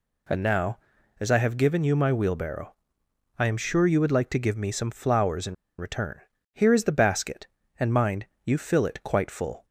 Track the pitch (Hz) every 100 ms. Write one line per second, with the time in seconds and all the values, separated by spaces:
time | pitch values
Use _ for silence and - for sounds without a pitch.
0 | _ _ - 92 104 101 95 113 _ _
1 | _ _ 107 120 120 120 139 170 147 143
2 | 139 123 98 85 82 - - _ _ _
3 | _ _ _ - 117 110 - 170 175 156
4 | 151 131 120 135 117 107 101 - 113 -
5 | 131 117 101 82 95 92 _ - 87 -
6 | 92 - _ _ _ - 214 233 - 151
7 | 110 90 - - - _ _ _ 120 120
8 | 110 98 - _ - 143 - 123 104 -
9 | - 101 - - 80 58 _